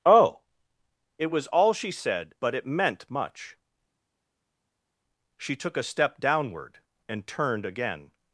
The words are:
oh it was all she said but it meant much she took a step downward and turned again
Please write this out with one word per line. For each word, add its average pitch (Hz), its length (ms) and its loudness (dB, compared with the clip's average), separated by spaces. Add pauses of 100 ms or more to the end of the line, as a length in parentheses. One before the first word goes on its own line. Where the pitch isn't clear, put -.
oh 196 360 8 (800)
it 160 80 0
was 160 200 -2
all 208 260 4
she 196 180 -6
said 90 480 -4
but 123 160 -2
it 127 100 -6
meant 143 420 -2
much - 480 -8 (1800)
she - 180 -8
took - 220 -8
a 127 80 -4
step - 340 -2
downward 127 600 -4 (320)
and 107 180 -8
turned 117 380 -4
again 92 460 -8 (220)